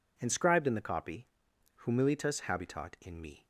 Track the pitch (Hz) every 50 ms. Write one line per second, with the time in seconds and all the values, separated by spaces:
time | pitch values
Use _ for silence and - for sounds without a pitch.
0 | _ _ _ _ 123 120 - - - 175 170 175 147 139 117 104 - - 90 80
1 | - - 80 104 - _ _ _ _ _ _ _ _ _ _ _ - - 117 123
2 | 135 143 147 143 - 147 143 - - - 90 87 90 - - - 76 87 - _
3 | - 95 85 82 80 78 69 - _